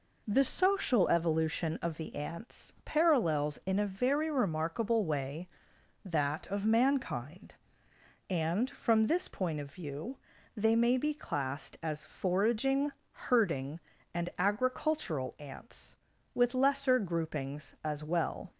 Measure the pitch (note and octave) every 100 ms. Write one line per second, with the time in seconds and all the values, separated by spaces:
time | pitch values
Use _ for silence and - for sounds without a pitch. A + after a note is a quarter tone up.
0 | _ _ - A3 C4+ - F#4+ G4 - A#3
1 | F3 E3+ E3 D#3+ D#3+ - E3 D#3+ E3+ D#3+
2 | D#3 D3 D3 E3+ - - - - - D4+
3 | E4+ C#4 E3+ D3+ D3 - - F#3+ G#3 F#3+
4 | B3 D4 D#4+ D4 G3 D#3 D#3+ - G#3+ A3+
5 | F3 C#3+ C3+ D3+ F3+ - _ _ _ _
6 | F#3 D#3+ C#3+ D#3 - G3+ G#3 A3+ C4 C#4
7 | - C3 C3 E3+ E3+ - _ _ _ _
8 | - _ - F3+ D#3+ F3+ B3+ - - A3
9 | A3 F4 - - F3 D3+ C#3+ - D3+ C#3
10 | G3 C#4 _ - _ - A3 A3+ A#3 B3+
11 | D4 D4+ - D3+ C3 C#3 - - D#3+ D3+
12 | - - F#3 A3+ G#3+ A3+ C4+ C4+ C#4+ -
13 | _ - - A#3+ F#3 C3+ C3+ D#3+ _ _
14 | _ F3 E3+ - F#3+ G#3+ B3+ B3+ D4+ D#4
15 | - D3 C3 - C#3+ C3+ - - - -
16 | _ _ _ B3 A#3+ B3+ C4+ C#4 - B3+
17 | F3+ E3+ D#3+ D3 C3+ D3 - - D#3 D3
18 | D3+ E3+ C3 - -